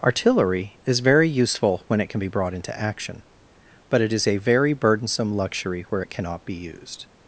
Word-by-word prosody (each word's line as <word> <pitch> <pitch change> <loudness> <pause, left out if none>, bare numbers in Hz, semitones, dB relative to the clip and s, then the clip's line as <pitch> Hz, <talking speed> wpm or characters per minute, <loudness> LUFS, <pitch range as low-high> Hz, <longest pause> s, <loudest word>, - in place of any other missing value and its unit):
Artillery 100 - +2
is 130 -2 +2
very 145 +6 +6
useful 120 - +1
when 110 -2 +1
it - - -4
can 110 - -6
be 95 - -4
brought 90 -1 -3
into 90 -1 -9
action, 105 -1 -6 0.7
but 125 - +2
it 110 -1 0
is 110 -2 +1
a 100 - +2
very 125 +8 +3
burdensome 110 -3 +1
luxury 95 -2 -4
where 95 - -2
it 90 - -8
cannot 85 -3 -8
be 100 - -8
used. 85 -2 -13
105 Hz, 190 wpm, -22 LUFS, 95-120 Hz, 0.7 s, very